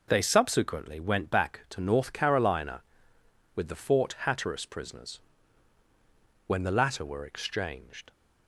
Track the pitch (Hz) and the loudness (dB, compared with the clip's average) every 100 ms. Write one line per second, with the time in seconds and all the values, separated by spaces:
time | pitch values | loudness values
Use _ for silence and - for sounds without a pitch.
0 | - 104 - 214 240 - 104 78 73 78 | 4 4 6 4 6 2 0 -4 -8 -6
1 | 85 101 - 110 76 - - - 92 120 | 0 0 2 2 2 -4 -14 -4 2 2
2 | 131 - 147 139 110 82 73 64 _ _ | 2 0 2 4 4 2 -4 -10 _ _
3 | _ _ _ _ _ - 80 92 - 135 | _ _ _ _ _ -6 -6 -8 2 2
4 | - - - - 95 69 - - 67 62 | 2 -4 -4 -2 -4 -6 -10 -10 -10 -12
5 | 60 - _ _ _ _ _ _ _ _ | -16 -16 _ _ _ _ _ _ _ _
6 | _ _ _ _ - 95 92 104 135 131 | _ _ _ _ -2 -2 0 0 0 -2
7 | 73 71 73 - - 104 87 65 62 - | -8 -8 -10 -10 -6 -4 -6 -8 -14 -20
8 | - _ _ _ | -20 _ _ _